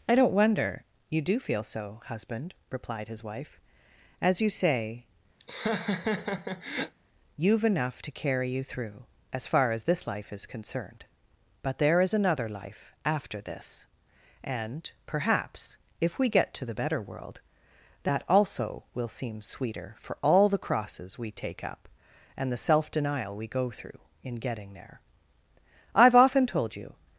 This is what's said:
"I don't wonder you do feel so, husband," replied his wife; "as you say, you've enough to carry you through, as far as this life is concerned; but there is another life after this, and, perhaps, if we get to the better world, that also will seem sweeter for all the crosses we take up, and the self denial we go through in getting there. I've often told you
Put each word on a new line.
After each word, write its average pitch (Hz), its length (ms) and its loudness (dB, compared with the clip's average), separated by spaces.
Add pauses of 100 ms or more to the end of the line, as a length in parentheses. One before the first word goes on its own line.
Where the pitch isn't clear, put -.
"I 240 80 6
don't 247 180 6
wonder 185 520 2 (240)
you 156 120 0
do 185 180 0
feel 107 240 -2
so, 107 420 -6
husband," 123 500 -8 (160)
replied 110 360 -6
his 113 160 -8
wife; 113 380 -10 (580)
"as 180 220 2
you 220 80 2
say, 120 560 0 (2250)
you've 208 260 4
enough 151 400 -2
to - 100 -8
carry 127 380 -2
you 131 140 -4
through, 107 420 -10 (260)
as 131 140 0
far 131 260 4
as 113 120 -2
this 143 240 2
life 104 260 -6
is - 140 -6
concerned; 110 580 -8 (560)
but 135 160 -2
there 160 240 6
is 190 140 4
another 170 340 2
life 104 460 -12 (100)
after 143 340 -2
this, - 460 -10 (580)
and, 123 460 -6 (160)
perhaps, - 720 -2 (240)
if 170 160 0
we 262 120 2
get 190 260 2
to 123 100 -6
the 113 80 -8
better 127 300 -2
world, 101 400 -12 (600)
that 143 260 0
also 185 560 2 (100)
will 117 140 -2
seem 110 320 -4
sweeter 107 580 -4
for - 240 -10
all 185 240 6
the 196 120 2
crosses 104 600 -4
we 117 100 -4
take - 320 -8
up, - 280 -10 (480)
and 131 160 -2
the 120 40 0
self 156 320 4
denial 143 460 -2
we 110 140 -8
go 127 200 -2
through - 300 -12 (240)
in 120 140 -6
getting 107 380 -6
there. - 260 -18 (920)
I've 240 240 8
often 262 320 8
told 117 300 0
you 104 180 -10 (240)